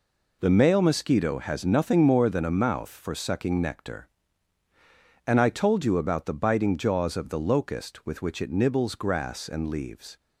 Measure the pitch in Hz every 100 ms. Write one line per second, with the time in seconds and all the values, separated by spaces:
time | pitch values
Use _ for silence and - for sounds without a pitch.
0 | _ _ _ _ 95 95 147 196 175 143
1 | - 120 80 69 - 71 87 120 - 175
2 | 147 127 120 90 82 87 123 71 55 -
3 | - 78 - 90 92 90 85 - - 52
4 | - _ _ _ _ _ _ _ _ _
5 | _ _ - 120 120 - 202 220 131 90
6 | 80 82 - 73 110 110 104 85 113 92
7 | 87 - - 80 82 139 - 60 - -
8 | - 76 90 - 62 87 131 131 117 -
9 | 101 87 65 60 - 78 78 76 64 57
10 | - - _ _